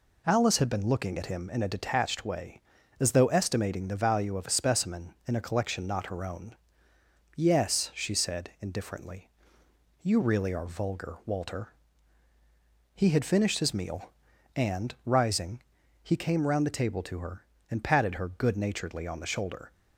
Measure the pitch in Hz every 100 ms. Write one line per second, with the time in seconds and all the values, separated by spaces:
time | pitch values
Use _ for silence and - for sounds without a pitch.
0 | _ _ 156 220 233 - 127 107 101 135
1 | 190 180 - 90 90 123 101 92 - 131
2 | 107 - 107 87 87 - _ _ _ _
3 | 127 135 127 170 - 123 101 92 95 101
4 | 113 107 101 98 - - 131 117 90 87
5 | 85 _ - 117 - 117 - - 92 98
6 | - 87 95 87 95 - _ _ _ _
7 | _ _ _ - 165 165 107 - - -
8 | - 101 - 87 87 _ 101 92 - -
9 | 87 92 _ _ _ _ _ _ _ _
10 | 180 226 127 107 95 87 85 85 98 95
11 | - 90 - 98 87 92 113 _ _ _
12 | _ _ _ _ _ _ _ _ _ -
13 | 196 151 - 190 214 - 151 101 87 90
14 | - _ _ _ _ - 117 92 117 -
15 | - 127 117 101 87 120 _ _ _ _
16 | - 170 - 165 147 147 147 - 120 98
17 | - 90 87 95 _ _ _ 110 - 151
18 | 104 87 92 90 120 101 104 - 85 82
19 | 85 82 - - 95 - - _ _